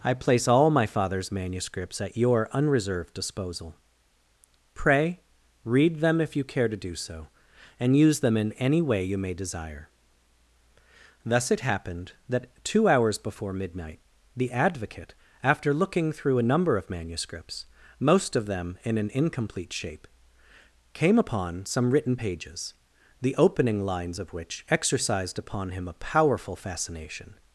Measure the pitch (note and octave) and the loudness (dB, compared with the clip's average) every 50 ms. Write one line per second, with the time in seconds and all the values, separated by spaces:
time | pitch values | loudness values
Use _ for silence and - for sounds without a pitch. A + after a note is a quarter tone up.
0 | - C3 B2+ B2+ - - B2+ A#2+ - B2+ A#2+ B2+ D3 D#3+ D3+ C#3 A2 G2+ - A2 | 0 0 -2 0 4 4 4 4 6 6 6 8 8 6 6 4 2 2 0 -2
1 | F#2+ F#2 F#2+ F#2+ F#2 - G2 G2 F#2 F2+ F#2 F2+ - - - F#2+ F2+ - - - | 0 0 0 -4 -4 -4 -4 -4 -4 -4 -6 -6 -8 -8 -8 -8 -10 -8 -8 -8
2 | G#2 F2+ - A2+ A#2 B2 B2 A2+ A2 - - C3+ D3 D3+ C#3 A#2+ F#2+ G2 F#2+ F2+ | -8 -6 -2 0 2 4 4 2 2 0 0 0 2 2 2 2 0 -2 -4 -4
3 | E2 - _ F#2+ F#2 - - A2 F#2+ F2+ E2 - E2 D#2+ D2+ _ _ _ _ _ | -6 -8 _ -8 -8 -8 -6 -6 -8 -6 -8 -10 -12 -14 -16 _ _ _ _ _
4 | _ _ _ _ _ _ _ _ _ _ _ _ _ _ _ - - D#3+ C#3 C#3 | _ _ _ _ _ _ _ _ _ _ _ _ _ _ _ 0 4 4 4 4
5 | D#3 E3+ F3+ - _ _ _ _ _ _ _ _ _ A2+ A#2+ C3 D3+ E3+ E3 D3+ | 4 0 -2 -6 _ _ _ _ _ _ _ _ _ 2 4 4 4 4 2 2
6 | D#3 E3 D#3+ E3 D#3+ - - D3 C3 - - C#3 A#2+ A2 G#2+ F#2+ - F#2 E2+ - | 2 2 2 2 0 0 -2 -4 -6 -2 0 0 0 0 0 -4 -6 -8 -8 -8
7 | - - E2+ D#2+ D#2 - _ _ _ _ _ - - - _ _ B2 B2 C3 C#3+ | -10 -10 -12 -14 -14 -18 _ _ _ _ _ -20 -20 -20 _ _ 2 4 6 6
8 | D#3 D#3 D3 - - A#2+ A2 A2 G#2+ G#2+ G#2+ - B2+ C3 D3+ E3+ E3+ C#3 A2+ F#2+ | 6 6 4 4 2 2 2 2 2 0 -2 -2 0 2 2 2 2 2 0 0
9 | F#2 F#2 G2 G2 F#2+ F#2 F2+ E2 G2 F2 - F2 D#2+ D#2+ D#2 D2 D#2+ _ _ _ | 0 -2 -2 -4 -4 -4 -6 -6 -8 -8 -8 -8 -10 -10 -12 -14 -16 _ _ _
10 | _ _ _ _ _ _ _ _ _ _ _ _ _ _ _ _ _ _ _ - | _ _ _ _ _ _ _ _ _ _ _ _ _ _ _ _ _ _ _ -20
11 | - - _ _ _ A2+ A#2 A#2+ B2 - - - - B2+ G#2 F#2+ - - F2 F2 | -20 -20 _ _ _ 0 2 2 2 2 -2 0 0 -2 -2 -2 -4 -8 -10 -10
12 | F2+ - - _ _ - B2 B2 B2+ - _ _ _ - - G#3+ A3 G3 D3+ B2+ | -12 -14 -16 _ _ -4 -4 -4 -4 -6 _ _ _ 0 2 4 6 6 6 6
13 | A#2 A2 G2+ - - A2+ - - A2 G2 F#2+ F#2+ F#2+ F2 E2+ F#2 E2 D#2 D#2 _ | 4 2 0 -2 -8 -10 -8 -8 -8 -6 -6 -6 -8 -8 -8 -10 -12 -12 -14 _
14 | _ _ _ _ _ _ _ B2 B2+ B2 A#2+ A#2+ C#3+ F#3+ E3+ C3 G#2+ - - - | _ _ _ _ _ _ _ -4 -4 -2 0 0 0 0 0 -4 -10 -10 -10 -16
15 | E2+ - - _ _ _ _ _ - C3 D3 - - D3 C#3+ D3+ F#3+ F3+ - F3+ | -16 -16 -20 _ _ _ _ _ 0 0 0 2 2 0 2 2 0 0 0 -2
16 | E3 D#3 D3 - - C#3+ C3 B2 A#2 A#2 C3+ E3 F3+ E3+ B2 G2 - - F#2 E2+ | -2 -2 -4 -2 0 2 2 4 4 4 2 2 2 2 2 0 -2 -4 -10 -8
17 | E2 E2 E2 D#2+ - - - E2 - - - - - - - - - - - _ | -8 -8 -8 -8 -10 -10 -10 -14 -14 -14 -16 -16 -16 -18 -20 -20 -20 -20 -8 _
18 | A#2+ C#3 F3 G3 - - - C3 G#2+ G#2 G2 F2+ F2 F2 F2+ - - A#2 A2+ A2 | 2 4 4 4 2 0 -2 -2 -2 -2 -4 -4 -4 -6 -8 -8 -4 -2 -2 -2
19 | G#2 G#2 - C3 D#3 E3 - - A2+ G2+ - F#2+ F2 - - - - E2+ D2+ - | -2 -2 -2 -2 -2 -2 -2 -4 -6 -6 -6 -10 -10 -8 -10 -10 -8 -10 -12 -14
20 | - _ _ _ _ _ _ _ _ - - - - _ _ _ _ _ _ - | -20 _ _ _ _ _ _ _ _ -20 -20 -20 -20 _ _ _ _ _ _ 0
21 | D3+ F3 A3 A#3+ - - B2 G2+ F2+ F2 E2+ F2+ G2+ - - C3 B2 B2 B2+ D3+ | 4 6 6 4 4 2 -2 -4 -4 -4 -6 -8 -8 -4 0 2 2 4 2 2
22 | - B2+ B2+ A#2+ A#2 G#2 F2 D#2 - - - - - - - _ _ _ _ _ | 2 0 -2 -2 -2 -6 -6 -6 -10 -14 -12 -14 -14 -14 -16 _ _ _ _ _
23 | _ _ _ _ B2 C3 C#3 - D3+ F#3+ - - C3+ A#2 G#2 G2+ G2 G2 F#2 F2 | _ _ _ _ -4 -2 4 4 4 4 4 2 0 2 0 0 -2 -2 -4 -4
24 | F2 F2 F2 G#2 F#2 - - E2+ E2+ _ - - - - D#3 E3+ - - D3 B2 | -4 -6 -8 -8 -10 -8 -10 -10 -10 _ -14 -14 -2 -2 -2 0 0 -2 -2 -2
25 | - - A2 F#2+ F#2 F#2 - - - - - G#2 F#2+ F#2 F2+ F#2+ F2+ F2+ - _ | 0 -2 -2 -2 -2 -6 -8 -10 -10 -8 -8 -8 -6 -6 -8 -8 -8 -10 -10 _
26 | - - - D#3 D#3+ D3 A#2+ F#2+ - - F2 - - G2 F2 - - - E2+ D#2+ | -10 -2 2 2 4 4 2 0 -2 -10 -12 -10 -10 -10 -8 -8 -8 -8 -10 -12
27 | D#2 D#2+ - - E2+ E2+ - _ _ _ | -12 -12 -14 -14 -14 -18 -20 _ _ _